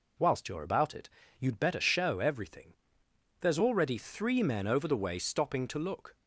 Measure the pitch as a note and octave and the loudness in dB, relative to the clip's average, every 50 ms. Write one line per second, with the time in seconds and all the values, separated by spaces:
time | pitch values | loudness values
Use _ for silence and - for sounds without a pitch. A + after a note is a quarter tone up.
0 | _ _ _ _ E3 F3 C3 - - - F#2+ D#2+ D2+ E2+ G2+ B2+ D3+ - - - | _ _ _ _ 2 2 2 2 -2 -8 -8 -8 -4 0 2 2 2 0 -2 -14
1 | - - - - - - _ _ B2 C3 A2+ - D3+ E3+ F3+ - - - - F3 | -14 -14 -20 -20 -20 -20 _ _ -2 -2 -2 0 -2 -2 0 0 0 2 2 2
2 | F3+ E3+ A2 F2+ G#2 D3 D3+ A#2 G2 - - - - E2+ - _ _ _ _ _ | 2 0 0 2 0 0 0 -2 -8 -10 -10 -20 -20 -20 -20 _ _ _ _ _
3 | _ _ _ _ _ _ _ _ - F3+ D3 D3+ G#3 B3 A#3+ G3 D#3+ C3 B2 G#2+ | _ _ _ _ _ _ _ _ 0 0 2 4 2 2 4 2 2 2 0 -6
4 | - - - - G3+ A#3+ B3+ B3+ A3 D3 A2+ G2+ G2 G#2 A#2+ C#3 C#3 D#3+ C#3+ G#2+ | -6 -12 -8 -4 -2 0 2 2 2 2 2 0 0 2 2 0 2 0 0 0
5 | G2 F2+ F2 F2+ - - - - D3+ - - B2+ B2+ A#2+ - D3+ D#3 F#3+ G3 - | 0 -2 -2 -2 -4 -2 0 -2 -2 0 -2 -4 -4 -4 -4 -6 -6 -6 -8 -10
6 | _ - - _ _ | _ -20 -20 _ _